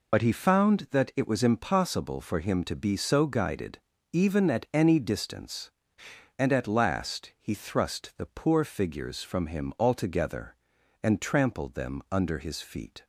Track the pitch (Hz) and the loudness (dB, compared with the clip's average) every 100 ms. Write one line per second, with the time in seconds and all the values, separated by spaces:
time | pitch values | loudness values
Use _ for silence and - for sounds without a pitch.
0 | _ 107 117 104 - 190 208 202 151 139 | _ 2 2 2 2 4 4 2 2 0
1 | 127 - - 104 120 117 - 190 180 98 | 0 -2 -2 2 4 2 2 0 2 -2
2 | 73 67 - 87 87 90 - 73 104 98 | -4 -8 -4 -4 0 -2 -2 -4 -2 -2
3 | - 143 151 123 85 65 53 - _ _ | 2 2 2 0 -2 -4 -10 -14 _ _
4 | _ 160 196 202 185 117 - 147 160 160 | _ 2 2 4 2 2 0 4 6 6
5 | 110 104 - 98 - - - _ _ _ | 2 -2 -4 -10 -12 -12 -14 _ _ _
6 | - - - - 131 131 113 110 110 60 | -20 -20 -20 -2 2 2 2 2 2 0
7 | - - - _ - 104 - 135 90 - | -6 -10 -12 _ -6 -6 -2 -2 -2 -4
8 | - - 87 - 160 160 147 - 92 73 | -14 -12 -12 -4 2 2 0 -2 -2 -2
9 | 64 - - 92 78 78 69 - 120 123 | -8 -10 -6 -4 -2 -4 -6 0 0 0
10 | 107 85 76 60 - _ _ _ _ _ | -2 -2 -2 -4 -12 _ _ _ _ _
11 | 110 104 - 147 131 - 69 71 65 69 | 0 2 2 2 2 0 -6 -6 -6 -8
12 | - 95 85 78 76 73 - - 55 - | -2 0 0 -2 -6 -10 -10 -12 -12 -16